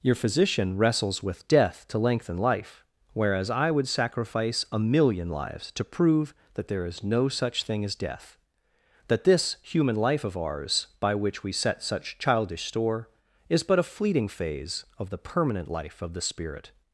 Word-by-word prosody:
Your 125 -2 +5
physician 115 - +2
wrestles 110 -3 +2
with 95 -2 -7
death - - +5
to 110 - -2
lengthen 120 -5 0
life, - - -1 0.3
whereas 100 -2 +1
I 145 +6 +2
would 140 -4 +2
sacrifice 115 -3 -1
a 110 - -1
million 110 - +3
lives 70 -5 -7
to - - -3
prove 155 -3 +2 0.2
that - - -6
there 95 -4 -3
is 85 0 -10
no 120 +6 +2
such 125 -3 0
thing 105 -2 -3
as 100 - -2
death; - - -9 0.7
that 115 - +2
this 185 -3 +5
human 140 -9 +1
life 125 +7 +2
of 100 -4 -5
ours, 75 -4 -1
by 100 0 +2
which 105 -1 -2
we 100 - -4
set - - 0
such - - -4
childish 90 -7 +1
store, 115 0 -2 0.4
is 165 - +3
but 190 +3 +3
a 175 - +5
fleeting 200 - 0
phase 80 -6 -6
of 100 0 -8
the 90 - -7
permanent 100 - -2
life 80 -2 -8
of 85 -1 -7
the 90 - -8
spirit. 80 -4 -5
110 Hz, 175 wpm, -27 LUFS, 95-130 Hz, 0.7 s, Your